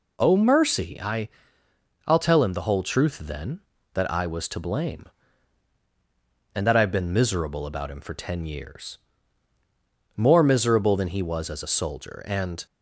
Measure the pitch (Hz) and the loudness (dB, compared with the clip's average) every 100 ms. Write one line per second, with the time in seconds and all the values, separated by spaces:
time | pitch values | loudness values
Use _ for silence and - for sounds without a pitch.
0 | _ - 127 190 220 285 302 - 87 71 | _ 0 4 4 6 4 4 0 -6 -8
1 | 101 113 107 _ _ _ _ _ _ _ | -6 -4 -6 _ _ _ _ _ _ _
2 | - 165 165 165 107 92 110 98 90 127 | 0 2 4 4 4 0 2 0 2 2
3 | 151 - 76 73 87 175 _ _ _ - | 2 0 -10 -8 -6 -8 _ _ _ -4
4 | 95 85 87 82 - 87 85 113 170 - | -2 -2 -2 -4 -6 -6 -4 -4 -4 -8
5 | - _ _ _ _ _ _ _ _ _ | -16 _ _ _ _ _ _ _ _ _
6 | _ _ _ _ _ 101 104 113 104 95 | _ _ _ _ _ -2 2 4 2 0
7 | 87 95 120 92 78 73 73 71 71 71 | 0 0 2 0 -4 -6 -8 -6 -8 -10
8 | - 80 - 87 82 73 69 - - - | -12 -12 -8 -6 -6 -10 -12 -16 -18 -18
9 | _ _ _ _ _ _ _ _ _ _ | _ _ _ _ _ _ _ _ _ _
10 | _ - 113 170 147 131 117 113 101 98 | _ 0 4 6 6 4 4 4 4 2
11 | 92 98 85 82 80 71 - - 80 73 | 0 -4 -4 -4 -6 -8 -6 -4 -4 -8
12 | - - - 98 92 85 - _ | -14 -14 -6 -4 -4 -8 -12 _